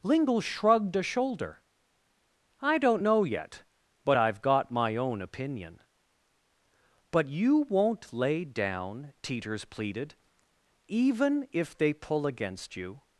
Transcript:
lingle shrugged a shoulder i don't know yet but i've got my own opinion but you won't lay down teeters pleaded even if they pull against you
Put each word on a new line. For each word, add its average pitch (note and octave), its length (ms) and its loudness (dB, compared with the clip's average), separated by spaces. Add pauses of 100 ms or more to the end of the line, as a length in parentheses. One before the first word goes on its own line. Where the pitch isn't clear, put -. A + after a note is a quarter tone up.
lingle C4 380 2
shrugged G#3+ 540 4
a F#3+ 80 0
shoulder G3 580 -4 (960)
i D4+ 180 2
don't A#3+ 260 4
know G#3+ 220 4
yet G#2 400 -4 (420)
but C#3 120 6
i've A2+ 280 2
got C3+ 280 2
my A#2 260 0
own A#2+ 260 -2
opinion G2 600 -10 (1300)
but D#3 180 2
you B3+ 420 2
won't G#3 420 0
lay C#3+ 320 -2
down G#2+ 760 -6
teeters A2 420 -6
pleaded A2 500 -8 (720)
even C4 680 0
if E3+ 240 -4
they D3+ 180 2
pull D3 320 -4
against G#2+ 500 -6
you F#2+ 260 -10 (180)